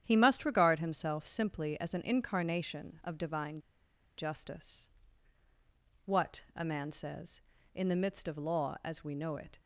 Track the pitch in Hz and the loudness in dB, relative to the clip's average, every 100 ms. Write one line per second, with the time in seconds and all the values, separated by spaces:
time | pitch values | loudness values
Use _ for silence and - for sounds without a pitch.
0 | - 220 247 262 302 226 170 156 165 156 | 6 8 8 6 2 6 6 6 0 -2
1 | 160 151 - - 214 - 156 151 170 180 | -2 -2 -4 -2 -2 0 -4 -2 -4 -4
2 | - 247 - 185 170 175 160 151 - - | 0 0 2 0 0 0 -2 -8 -10 -10
3 | 175 156 156 156 147 156 - _ _ _ | -10 -6 -4 -2 -4 -8 -14 _ _ _
4 | _ - 156 151 - 165 - - - - | _ -6 -6 -4 -8 -10 -10 -12 -14 -20
5 | - _ - _ _ _ _ _ _ _ | -20 _ -20 _ _ _ _ _ _ _
6 | - 190 160 - - - 165 151 143 - | 2 2 2 -4 -12 -6 -2 -2 -4 -6
7 | 147 147 170 - - _ _ - 185 175 | -8 -8 -12 -14 -18 _ _ -2 2 2
8 | 196 - 165 151 151 170 139 - 160 160 | 2 -2 -6 -4 0 0 0 -2 -6 -6
9 | 151 143 160 143 - - | -6 -4 -4 -6 -8 -18